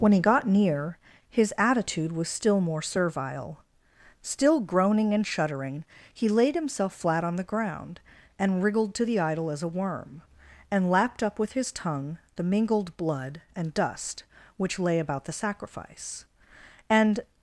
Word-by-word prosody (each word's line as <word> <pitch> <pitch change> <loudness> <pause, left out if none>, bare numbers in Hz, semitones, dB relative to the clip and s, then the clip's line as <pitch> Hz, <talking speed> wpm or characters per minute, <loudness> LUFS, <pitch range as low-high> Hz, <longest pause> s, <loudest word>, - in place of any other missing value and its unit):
When 210 -1 +8
he 195 - +6
got 215 +6 +5
near, 175 -6 +2 0.3
his 225 -6 +2
attitude 195 -10 +2
was 165 0 -3
still 205 +2 +2
more 160 -4 -1
servile; 160 -6 -3 0.6
still 300 +3 +3
groaning 210 +1 +3
and 210 -1 +1
shuddering, 145 -2 -3 0.3
he 225 - -1
laid 235 +8 +4
himself 265 - -2
flat 165 -1 0
on 170 0 -2
the 190 - -3
ground, 210 -4 -5 0.4
and 195 -1 +1
wriggled 210 -1 +1
to 235 - 0
the 235 -3 +1
idol 160 -1 -1
as 145 - -6
a 170 - -2
worm, 175 -4 -6 0.5
and 190 -3 +2
lapped 210 +7 +3
up 210 0 -1
with 215 -1 -1
his 260 -1 -2
tongue 155 -1 -5 0.2
the 175 - -3
mingled 205 -2 +1
blood 155 -2 -5
and 165 -4 -6
dust - - -3 0.3
which 190 -2 -2
lay 170 -2 +1
about 140 -4 -4
the 165 - -8
sacrifice. 205 +5 -8 0.6
And 220 +1 +5
185 Hz, 160 wpm, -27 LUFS, 165-215 Hz, 0.6 s, When